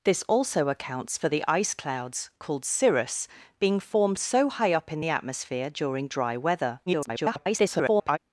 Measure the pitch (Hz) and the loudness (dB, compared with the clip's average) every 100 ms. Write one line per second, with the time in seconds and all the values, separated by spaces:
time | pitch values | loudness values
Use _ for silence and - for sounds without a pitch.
0 | - 180 - 233 269 175 143 139 - 127 | 2 0 2 0 2 0 0 -2 -6 -8
1 | - - 160 151 - 165 208 - 147 131 | -6 -4 0 0 0 0 0 -4 -6 -6
2 | 127 - - _ - 143 - - 262 131 | -6 -8 -10 _ -6 -4 -2 2 4 4
3 | 110 - - - - _ 196 196 - 220 | 0 -6 -8 -14 -20 _ 0 0 0 2
4 | 202 196 - 247 285 - 214 160 - 151 | 2 0 2 2 2 2 2 2 0 -4
5 | 160 147 131 127 - 127 135 147 143 135 | -2 -2 -4 -8 -6 -4 -4 -4 -2 -2
6 | 139 143 120 120 156 175 127 123 - 170 | -2 -2 -2 0 0 0 -2 -4 -2 -2
7 | 139 117 175 233 - 214 196 - 139 208 | 0 -2 -2 -2 -4 2 2 2 2 2
8 | - 151 _ | 2 -4 _